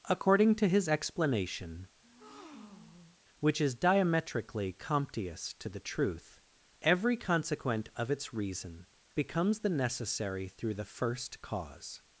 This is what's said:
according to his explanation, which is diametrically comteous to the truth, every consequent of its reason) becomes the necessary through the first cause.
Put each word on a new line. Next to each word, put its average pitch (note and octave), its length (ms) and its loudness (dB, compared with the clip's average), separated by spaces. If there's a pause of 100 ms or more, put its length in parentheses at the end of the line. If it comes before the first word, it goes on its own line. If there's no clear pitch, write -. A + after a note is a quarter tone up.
according G3 460 6
to G#3+ 120 2
his F3+ 220 4
explanation, G2 960 0 (1500)
which D3 200 2
is C3+ 140 2
diametrically D#3+ 960 2
comteous A#2 880 -4
to - 100 -10
the F#2+ 120 -8
truth, - 600 -2 (420)
every F#3+ 340 2
consequent D3+ 800 0
of A#2+ 160 0
its - 200 -4
reason) F#2 540 -6 (300)
becomes F3 420 0
the G#3 100 -2
necessary A2 800 -2
through G#2+ 280 -4
the G2+ 100 -4
first - 580 -4
cause. - 600 -8 (180)